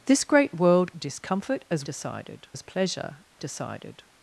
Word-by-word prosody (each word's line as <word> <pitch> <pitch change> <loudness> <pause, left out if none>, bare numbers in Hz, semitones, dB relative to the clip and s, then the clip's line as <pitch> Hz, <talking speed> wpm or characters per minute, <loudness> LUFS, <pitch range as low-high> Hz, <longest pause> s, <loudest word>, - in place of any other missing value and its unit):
This 270 +1 +6
great 285 - +5
world 180 +1 +5
discomfort 190 - -4
as 165 -5 -2
decided 140 -1 -10
as - - -12
pleasure, 180 -4 -4 0.2
decided. - - -10
180 Hz, 130 wpm, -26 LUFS, 165-195 Hz, 0.2 s, This